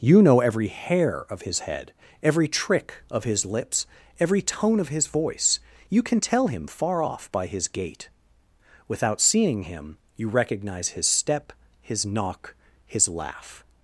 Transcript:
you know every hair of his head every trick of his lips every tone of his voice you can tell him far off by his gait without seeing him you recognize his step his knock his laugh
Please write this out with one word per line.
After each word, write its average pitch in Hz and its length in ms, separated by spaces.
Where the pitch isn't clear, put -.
you 175 200
know 131 160
every 113 280
hair 135 600
of 95 140
his 95 160
head - 340
every 156 240
trick - 640
of 110 120
his 107 220
lips 107 400
every 180 220
tone 214 380
of 160 100
his 151 160
voice - 540
you 226 120
can 233 200
tell 247 260
him 113 200
far 170 360
off 135 300
by 92 160
his 90 180
gait - 420
without 107 340
seeing 160 440
him 78 340
you 113 120
recognize 101 600
his - 180
step - 440
his 107 240
knock 101 480
his - 220
laugh - 580